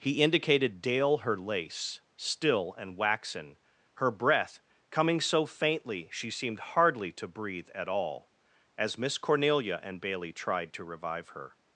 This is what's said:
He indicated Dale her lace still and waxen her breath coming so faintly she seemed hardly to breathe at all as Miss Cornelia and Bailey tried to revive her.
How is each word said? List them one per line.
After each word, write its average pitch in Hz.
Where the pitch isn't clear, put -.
He 139
indicated 143
Dale 135
her 110
lace 92
still 107
and 95
waxen 92
her 131
breath 117
coming 160
so 160
faintly 147
she 117
seemed 113
hardly 139
to -
breathe 92
at 90
all 87
as 110
Miss 127
Cornelia 143
and 92
Bailey 90
tried 87
to 98
revive 85
her. 69